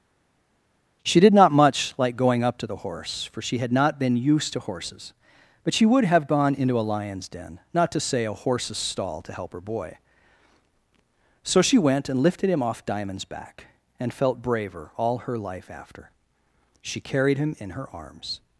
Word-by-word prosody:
She 170 - +5
did 210 +1 +9
not 190 -6 +9
much 145 -1 +4
like 125 -2 0
going 125 -1 +2
up 120 - -1
to - - -7
the - - -9
horse, - - -8
for - - -11
she 125 - -4
had 125 -1 -4
not 140 +2 +2
been 125 -2 +1
used 150 +5 +1
to - - -5
horses; - - -11 0.5
but - - -1
she 225 - +5
would 255 +1 +5
have 170 -5 +3
gone 145 -2 +2
into 130 -3 0
a 110 - -1
lion's 105 -3 -6
den, 90 -2 -16
not 170 -1 +2
to 160 - -2
say 125 -4 -1
a 105 -2 -5
horse's 125 +4 -3
stall, - - -5
to - - -15
help - - -11
her 90 - -11
boy. 110 +4 -9 1.5
So 185 - +4
she 265 +7 +5
went 140 -5 +1
and 130 -1 -1
lifted 185 +2 +2
him 170 -8 0
off 115 0 -5
Diamond's 100 -2 -6
back, - - -16 0.3
and 125 -2 -5
felt 130 -3 -2
braver 100 -10 -5
all 120 +2 -1
her 120 -1 -7
life 90 -3 -11
after. - - -18 0.7
She - - -7
carried 140 0 0
him 150 +1 -3
in 100 -3 -12
her 135 0 -11
arms 80 -5 -10
125 Hz, 190 wpm, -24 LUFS, 110-145 Hz, 1.5 s, did